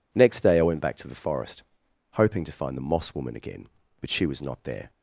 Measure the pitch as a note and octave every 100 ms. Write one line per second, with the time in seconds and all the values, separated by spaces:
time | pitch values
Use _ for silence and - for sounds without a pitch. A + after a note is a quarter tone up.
0 | _ G#2+ B2 - G2+ E2+ E2 D#2+ D2+ -
1 | C2+ B1+ - C#2 A1+ - _ _ _ _
2 | _ - G#2+ F2+ D2 - C2+ C2 C2+ E2
3 | - D2+ B1 A1+ G#1 G1+ G1+ _ _ _
4 | - - E2+ C2+ C2+ B1+ - G#1 - _